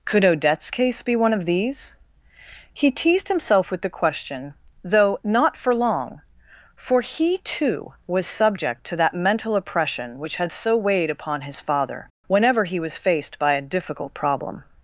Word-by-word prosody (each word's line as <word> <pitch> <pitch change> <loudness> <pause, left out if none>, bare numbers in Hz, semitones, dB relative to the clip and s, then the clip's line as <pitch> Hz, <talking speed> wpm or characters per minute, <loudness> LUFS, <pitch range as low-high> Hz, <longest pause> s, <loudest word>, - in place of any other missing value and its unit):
Could 210 -2 +3
Odette's 155 -3 +2
case 250 -1 +2
be 240 - 0
one 230 -1 +3
of 205 -5 -1
these? 200 +11 0 0.8
He 290 - +3
teased 335 +8 +3
himself 215 - +2
with 185 -1 -6
the 195 - -2
question, 145 -4 -4 0.3
though 200 +1 +3
not 225 +3 +2
for 245 0 0
long, 235 -1 -2 0.5
for 255 -1 +1
he 325 +8 -1
too 295 -8 -2
was 185 0 0
subject 190 - +2
to - - +1
that 165 -1 +2
mental 205 +5 0
oppression 145 -10 -2
which 155 +2 -5
had 175 -1 -2
so 225 +6 +2
weighed 195 -7 +1
upon 150 -1 -6
his 140 +1 0
father, 140 -3 -3 0.2
whenever 220 +4 +3
he 185 -2 -4
was 160 -1 -5
faced 165 -6 -1
by 145 -1 +2
a 140 - 0
difficult 145 -2 -6
problem. 140 -3 -4
185 Hz, 165 wpm, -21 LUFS, 155-225 Hz, 0.8 s, Could